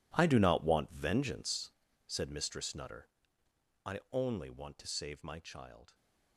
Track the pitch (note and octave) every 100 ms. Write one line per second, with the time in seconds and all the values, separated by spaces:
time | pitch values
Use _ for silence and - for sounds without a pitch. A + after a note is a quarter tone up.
0 | _ - E3+ B2+ F#2+ D2+ D#2 D#2 C2+ C#2+
1 | D2 G#2+ C3+ A#1 - - - _ _ _
2 | _ - D2+ D2 - D2 - - C2 A#1
3 | - _ _ _ _ _ _ _ G2 G2
4 | _ B2+ B2+ G#2+ C2+ B1 C#2+ - - -
5 | D2 D2 D2+ D#2+ - D2 B1+ A#1 - _
6 | _ _ _